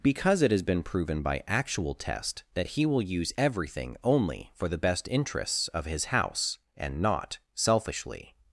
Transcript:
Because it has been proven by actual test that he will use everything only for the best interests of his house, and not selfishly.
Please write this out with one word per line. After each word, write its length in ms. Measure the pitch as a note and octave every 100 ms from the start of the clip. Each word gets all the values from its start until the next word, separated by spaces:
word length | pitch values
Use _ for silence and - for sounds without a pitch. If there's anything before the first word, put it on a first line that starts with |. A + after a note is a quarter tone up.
Because 400 | C#3 C3+ F#3 F#3+
it 100 | C3+
has 120 | G#2
been 200 | E2+ F2+
proven 380 | - F#2+ E2 D2+
by 220 | C#2+ C#2 -
actual 460 | A2 C3+ - D2+
test 500 | C2+ - G#1+ - - _
that 120 | - F2
he 180 | -
will 160 | D3+ C3+
use 320 | F#2 F2+ E2+ -
everything 600 | C#3+ G#2+ D2+ - B1 A#1+
only 480 | A#2+ C#3+ F2+ G#1+ G1+
for 140 | - F2
the 100 | E2
best 300 | F#2 F2+ -
interests 580 | C3 C#3+ - - - -
of 160 | E2
his 200 | D#2 D#2
house, 540 | - B2+ - - - - _ -
and 240 | C#2 C#2
not 380 | G#2 F2+ - - _
selfishly. 800 | - - A2+ - - - - - _ _